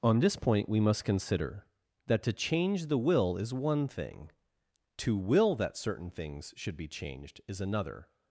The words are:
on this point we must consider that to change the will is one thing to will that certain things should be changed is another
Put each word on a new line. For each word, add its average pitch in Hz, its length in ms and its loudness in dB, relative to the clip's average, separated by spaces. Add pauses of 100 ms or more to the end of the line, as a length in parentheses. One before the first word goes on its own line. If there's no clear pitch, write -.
on 113 160 6
this 185 160 4
point 107 320 2
we 107 120 2
must 107 260 4
consider 92 600 -2 (400)
that 113 160 2
to 113 100 0
change 170 540 0
the 147 100 2
will 117 400 4
is 113 160 -4
one 143 340 0
thing 67 440 -10 (680)
to 113 180 0
will 147 400 2
that 104 220 -2
certain 90 320 -6
things 73 460 -10
should 85 220 -8
be 80 100 -8
changed 71 600 -12
is 95 140 -8
another 98 500 -4 (200)